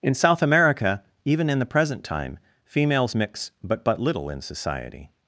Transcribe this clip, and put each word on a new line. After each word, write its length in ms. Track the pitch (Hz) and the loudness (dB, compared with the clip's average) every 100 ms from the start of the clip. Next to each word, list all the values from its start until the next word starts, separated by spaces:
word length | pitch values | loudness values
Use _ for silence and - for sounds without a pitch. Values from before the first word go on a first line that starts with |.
In 120 | 156 | 0
South 260 | 131 170 170 | 2 4 4
America, 640 | 151 156 160 139 101 101 _ _ | 4 6 4 4 0 -2 _ _
even 220 | 143 156 156 | -2 0 0
in 120 | 139 | 0
the 60 | |
present 380 | 127 151 156 127 | 0 0 0 -4
time, 360 | - 78 67 73 _ _ | -6 -6 -6 -10 _ _
females 520 | _ 143 147 139 123 | _ 0 2 2 0
mix 360 | 113 107 - - _ | 0 -2 -4 -14 _
but 180 | 90 110 | -4 0
but 160 | 117 110 | 0 0
little 320 | 131 127 71 | -2 -2 -6
in 100 | 69 | -10
society. 680 | - - - 67 60 - 76 _ | -10 -8 -6 -6 -8 -16 -20 _